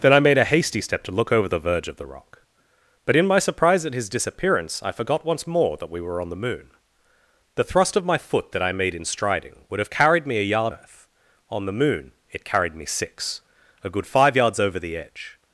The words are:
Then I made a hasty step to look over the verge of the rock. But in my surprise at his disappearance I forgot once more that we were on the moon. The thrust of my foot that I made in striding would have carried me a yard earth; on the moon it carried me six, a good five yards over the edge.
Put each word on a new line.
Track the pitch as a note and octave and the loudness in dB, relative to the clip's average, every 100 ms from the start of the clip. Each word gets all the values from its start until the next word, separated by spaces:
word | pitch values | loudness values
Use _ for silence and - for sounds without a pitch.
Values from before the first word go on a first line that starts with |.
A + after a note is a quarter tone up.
Then | C#3 | 8
I | C#3+ | 6
made | C#3+ C3+ | 6 4
a | |
hasty | A2+ C3 - G#2+ | 4 2 0 -6
step | - F2 | -4 -6
to | - | -4
look | F#2+ A#2 | -2 2
over | A2+ F#2 | 2 2
the | E2+ | -2
verge | E2 F2 D#2+ | -2 -2 -4
of | C#2+ | -12
the | C#2 | -14
rock. | C2+ _ - _ _ _ _ _ _ | -16 _ -20 _ _ _ _ _ _
But | - | 2
in | C#3+ F#3+ | 2 4
my | F#3+ | 2
surprise | - - E3 F#3 | 2 2 4 4
at | D#3 | 0
his | B2+ G#2+ | -6 -4
disappearance | A#2+ - - F#3 A#2+ E2 - | -4 -4 -2 0 0 -2 -6
I | G2+ | -8
forgot | - A#2 D3+ | -6 -2 -2
once | D#3 D#3+ | -2 -4
more | - E3+ A#2 D2+ | -2 0 0 -2
that | E2 | -8
we | E2+ | -8
were | F2 F2 | -4 -4
on | F2 | -6
the | |
moon. | F2 A#2+ E2+ C2 _ _ _ _ _ _ _ _ | -6 -6 -6 -12 _ _ _ _ _ _ _ _
The | - | -4
thrust | - F3+ F#3 | 0 2 2
of | G#3 | 0
my | F3+ D#3 | 0 -2
foot | - A#2+ - | 0 -2 -2
that | F#2 | -2
I | F2+ | -2
made | F#2 F#2 | 0 -2
in | E2+ | -2
striding | E2 - G#2 F2+ C#2 - _ | -8 -4 -2 -2 -4 -20 _
would | G2 | -6
have | G#2 | -6
carried | - D3 E3+ | 2 4 4
me | C#3 A2+ | 0 -2
a | G2+ | 0
yard | G#2+ A2+ | 0 -2
earth; | - - - _ _ _ _ _ | -6 -20 -20 _ _ _ _ _
on | G#2 G2 | -6 -4
the | |
moon | G#2 D3 F2+ C2 _ _ | 0 0 0 -6 _ _
it | E2+ | -14
carried | - G2+ F2 D#2+ | -2 0 0 -4
me | |
six, | D2 - - - - - _ _ _ _ | -8 -6 -6 -8 -10 -10 _ _ _ _
a | G2 | -6
good | G2 - | -6 -2
five | C3+ C#3 B2+ | 4 4 4
yards | A#2 G#2 | 2 2
over | G2+ F2+ | -2 -2
the | E2+ E2 | -6 -8
edge. | D#2+ - - - _ | -10 -18 -20 -20 _